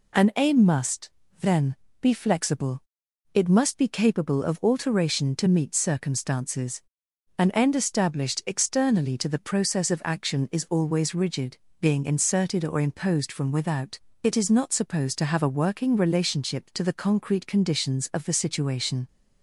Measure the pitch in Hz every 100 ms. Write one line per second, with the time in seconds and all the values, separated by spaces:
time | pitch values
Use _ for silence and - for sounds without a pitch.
0 | _ 196 202 - 294 285 190 143 127 -
1 | - _ _ _ 202 170 139 135 - _
2 | 254 233 214 170 - 147 135 131 _ _
3 | _ _ _ 208 180 196 285 - 262 -
4 | 226 196 156 139 165 160 208 254 262 208
5 | 160 - 139 135 196 180 135 - - 143
6 | 147 127 - 131 127 135 127 - _ _
7 | _ _ _ - 185 214 262 277 - -
8 | 185 147 135 - - 202 - 262 269 208
9 | 135 127 151 151 - 202 196 196 170 175
10 | - 165 - 143 135 165 - 165 156 156
11 | 156 170 185 - 127 - _ _ 160 143
12 | 139 147 - 185 185 185 160 151 147 -
13 | 190 160 135 - 139 147 151 143 131 -
14 | - _ 226 233 196 220 269 - 214 165
15 | 135 - 147 160 147 139 170 202 262 226
16 | 175 175 175 151 127 135 _ - 180 -
17 | 196 208 - 196 - 202 180 151 139 131
18 | - 165 151 160 165 - 139 131 - 127
19 | 127 _ _ _